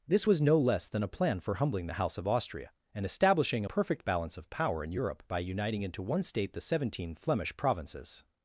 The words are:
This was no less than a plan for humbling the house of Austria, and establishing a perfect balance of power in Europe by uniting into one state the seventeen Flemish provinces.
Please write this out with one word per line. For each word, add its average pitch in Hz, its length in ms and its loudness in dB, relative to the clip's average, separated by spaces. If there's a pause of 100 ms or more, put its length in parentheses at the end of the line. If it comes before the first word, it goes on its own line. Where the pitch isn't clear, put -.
This 190 200 4
was 185 160 6
no 151 180 6
less 120 300 2
than 107 140 0
a 101 40 0
plan 120 320 0
for 98 160 -2
humbling 98 320 0
the 80 60 -6
house 87 240 -2
of 90 100 -4
Austria, 101 440 -2 (220)
and 101 120 -4
establishing 139 600 2
a 98 40 -6
perfect 175 400 -2
balance 87 320 0
of 82 140 -14
power 87 340 -2
in 80 80 -6
Europe 92 360 -4
by 90 120 -2
uniting 101 420 -2
into 95 200 -6
one 135 200 -2
state 101 300 -2
the 104 80 -8
seventeen 110 560 -2
Flemish 110 400 -2
provinces. 82 680 -4 (220)